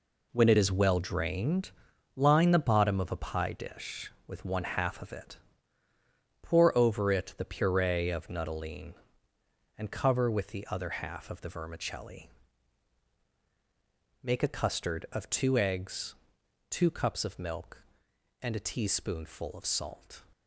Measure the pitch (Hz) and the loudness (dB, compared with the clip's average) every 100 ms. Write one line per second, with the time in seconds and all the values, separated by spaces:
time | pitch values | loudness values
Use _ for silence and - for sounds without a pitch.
0 | _ _ _ 120 113 107 98 95 98 92 | _ _ _ 4 8 8 6 4 4 4
1 | 90 85 82 87 120 180 - - - _ | 0 -2 -2 -2 0 -2 -4 -16 -20 _
2 | _ - 143 151 175 170 131 107 101 98 | _ 2 6 6 6 4 6 4 4 2
3 | 92 92 - 90 90 95 - - - - | -2 -4 -4 -2 -2 -4 -10 -10 -12 -12
4 | - - - - 92 92 - - 87 - | -14 -16 -14 -10 -4 -4 -2 -2 -4 -6
5 | - 78 - - _ _ _ _ _ _ | -12 -12 -14 -20 _ _ _ _ _ _
6 | _ _ _ _ - 170 170 123 120 110 | _ _ _ _ 2 6 6 6 2 2
7 | 101 95 - - 113 - 98 92 92 87 | 2 2 -2 -10 -10 -2 0 2 2 0
8 | 87 82 - 85 85 80 80 80 80 - | 0 -4 -6 -6 -4 -6 -8 -10 -14 -16
9 | _ _ _ _ _ _ _ - 107 - | _ _ _ _ _ _ _ -10 -8 0
10 | 135 123 123 107 - 98 101 95 87 - | 2 2 2 0 -2 -10 -6 -6 -4 -6
11 | 78 85 - - 82 82 82 82 - - | -8 -10 -10 -10 -8 -8 -10 -8 -10 -10
12 | 55 - - _ _ _ _ _ _ _ | -12 -16 -20 _ _ _ _ _ _ _
13 | _ _ _ _ _ _ _ _ _ _ | _ _ _ _ _ _ _ _ _ _
14 | _ _ 123 123 143 - 107 - 87 82 | _ _ -2 0 0 0 -2 -2 -4 -6
15 | - 110 - - 131 127 98 92 95 - | -6 -10 -6 -2 2 2 2 -2 -6 -10
16 | - - _ _ _ _ _ - 175 - | -12 -14 _ _ _ _ _ 0 0 2
17 | 117 - 98 - 87 82 - - _ _ | -4 -2 -8 -6 -6 -6 -10 -20 _ _
18 | _ _ _ _ 123 110 - - 104 - | _ _ _ _ -6 -4 -4 -4 -2 -2
19 | - 82 80 - 80 92 - - 73 - | -4 -6 -8 -8 -8 -6 -6 -4 -6 -12
20 | _ - - _ | _ -20 -20 _